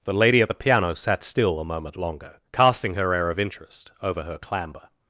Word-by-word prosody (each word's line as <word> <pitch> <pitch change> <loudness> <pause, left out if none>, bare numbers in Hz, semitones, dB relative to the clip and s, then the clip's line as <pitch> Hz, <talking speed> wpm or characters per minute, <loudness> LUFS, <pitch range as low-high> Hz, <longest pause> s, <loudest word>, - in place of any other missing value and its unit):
The 100 - -4
lady 115 +4 +6
at 110 - +3
the 115 - -4
piano 105 - +2
sat - - -2
still 80 - 0
a 80 - -6
moment 80 -1 -8
longer, 85 -5 -9
casting 125 -7 +4
her 90 -1 0
air 85 -1 0
of 85 - -6
interest 100 -2 -7
over - - -4
her - - -10
clamber. - - -8
95 Hz, 210 wpm, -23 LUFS, 85-115 Hz, -, lady